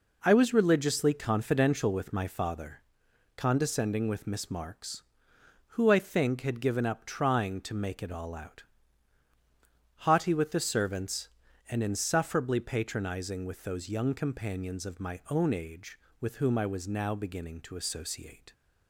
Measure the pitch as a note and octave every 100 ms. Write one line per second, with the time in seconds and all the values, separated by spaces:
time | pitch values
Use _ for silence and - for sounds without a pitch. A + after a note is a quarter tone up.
0 | _ _ F3+ A3 B3 A3+ F3+ D#3+ C#3+ -
1 | D3 D3 - A2 - C3+ C3+ C#3+ A2+ F#2+
2 | - G2 F#2+ - F2 E2 D2+ - _ _
3 | _ _ _ - B2+ C3+ D3 - G#2+ G#2+
4 | A2+ G2+ - G2+ - F#2 D#2+ - - -
5 | _ _ _ _ - _ _ - A3+ G3
6 | G3 F3+ B2+ B2+ C3+ A#2+ B2+ A#2+ A#2 A2
7 | - - C#3 B2 G2 F#2+ - G#2+ G2+ -
8 | F#2 E2+ E2+ E2 D#2 - - _ _ _
9 | _ _ _ _ _ _ _ _ _ _
10 | - E3 - D#3 D3+ E3+ - A#2 G2+ F#2+
11 | F#2+ - - _ _ _ - A#2+ G#2 G2+
12 | - E3 D#3+ E3 B2+ A#2+ - A#2 A2+ A2+
13 | F#2+ F#2 F#2 F#2+ F#2 F#2 - F#2 F2+ G#2+
14 | B2+ C3+ C#3+ B2+ A2+ F#2+ F#2 F#2 G2 F2
15 | F#2 F2+ - D3+ E3+ F#2+ D#2+ E2 G2+ -
16 | _ _ A#2 - C3+ A#2+ G2+ F#2+ F#2 G#2
17 | G#2 G#2 G2+ F#2 E2 E2 - F2+ - D#2+
18 | - - D#2+ - - _ _ _